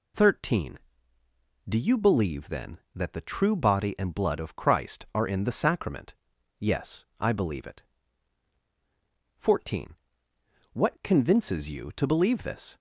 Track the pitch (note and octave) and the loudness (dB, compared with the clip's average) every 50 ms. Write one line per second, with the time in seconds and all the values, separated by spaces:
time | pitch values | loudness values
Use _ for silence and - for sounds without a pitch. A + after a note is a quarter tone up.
0 | _ _ _ - G#2+ G#3 - _ - - B2+ G2 D2+ - - - _ _ _ _ | _ _ _ 4 4 4 4 _ -2 0 0 0 0 -4 -10 -16 _ _ _ _
1 | _ _ _ _ _ _ _ _ _ _ _ _ _ G#2+ G2 A2+ B2+ G3+ C4 A3+ | _ _ _ _ _ _ _ _ _ _ _ _ _ -2 -2 0 2 2 0 4
2 | G3+ G#3 F3 A#2+ G#2+ F2+ D2+ C#2+ D2+ - D#2+ C2+ A1+ - - - _ _ _ - | 6 6 6 6 4 2 0 -6 -6 -6 -8 -8 -8 -10 -14 -16 _ _ _ -6
3 | - - - F2+ - - - - G3 G#3 A3 F3 A#2 G#2+ G2+ G2 G2+ G#2 - - | -6 -4 -4 -10 -10 -8 -2 0 0 0 2 2 2 2 2 2 0 -2 -4 -4
4 | F#2+ F#2 E2 G#2 G2 E2 D2 D#2 D#2+ - - - - D3 B2 D2+ B1+ - - - | -6 -4 -2 0 0 0 0 -2 -6 -10 -10 -2 2 2 2 2 0 -6 -12 -12
5 | - - - A2 G2+ - G2 F#2+ G2+ A#2+ A#2 - - D3+ F3 - - F2 C#2 - | -14 -6 -2 -2 0 0 0 -2 -2 -2 -2 0 0 0 0 0 -6 -8 -8 -8
6 | - - - _ _ _ _ _ _ _ _ _ G#2 G#2+ F2 - - - - - | -12 -16 -20 _ _ _ _ _ _ _ _ _ 0 0 0 0 -4 -10 -14 -14
7 | - _ _ _ - A2+ A2+ G2+ F#2+ D#2+ D2 C2 - - - - _ _ _ _ | -16 _ _ _ -2 -2 0 0 -2 -2 -4 -6 -8 -12 -18 -18 _ _ _ _
8 | _ _ _ _ _ _ _ _ _ _ _ _ _ _ _ _ _ _ _ _ | _ _ _ _ _ _ _ _ _ _ _ _ _ _ _ _ _ _ _ _
9 | _ _ _ _ _ _ _ _ - - G#3 - _ - - E2+ - - - _ | _ _ _ _ _ _ _ _ 2 2 2 2 _ -4 -4 -4 -6 -10 -18 _
10 | _ _ _ _ _ _ _ _ _ _ _ _ _ _ _ A2+ E3 A#3 - _ | _ _ _ _ _ _ _ _ _ _ _ _ _ _ _ 0 0 0 0 _
11 | - - G3 D3 A#2 C3+ G3+ A#3 - - F#2+ D#2 D2 D2+ D2 B1+ A#1 D2+ - - | 0 4 4 4 6 6 4 4 4 0 -2 -2 -2 -4 -6 -8 -8 -10 -4 -4
12 | C#3 C3+ D#3 D#3+ F3 A3 B3+ G3+ - - - - - - - _ | 0 0 2 2 2 0 0 -2 -4 -8 -8 -8 -10 -12 -12 _